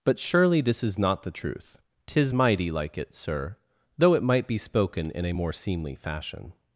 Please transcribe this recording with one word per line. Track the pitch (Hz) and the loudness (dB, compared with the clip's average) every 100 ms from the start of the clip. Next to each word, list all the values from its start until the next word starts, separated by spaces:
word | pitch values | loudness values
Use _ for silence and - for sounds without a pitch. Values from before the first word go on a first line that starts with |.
"But | - 127 | 0 0
surely | - 175 180 170 | 2 4 4 4
this | 120 113 | 2 0
is | 113 95 | -2 2
not | 95 95 | 0 0
the | 92 | -6
truth?" | - 78 - - _ _ _ - | -6 -8 -8 -14 _ _ _ -2
"'Tis | 147 135 | 0 0
mighty | 127 127 98 87 | 2 2 2 0
like | 78 73 - | -2 -4 -6
it, | - | -10
sir, | - - 76 71 107 _ _ _ - | -10 -6 -6 -6 -10 _ _ _ 2
though | 175 | 4
it | 165 | 4
might | 120 127 - | 4 0 0
be | 110 | -6
spoken | - 110 95 - 78 | 0 0 2 0 -4
in | - | -4
a | 87 | -4
more | 87 85 | -2 -4
seemly | - - 87 76 | -4 -4 -4 -4
fashion." | 67 - 76 - - 85 - _ | -8 -8 -8 -8 -14 -16 -20 _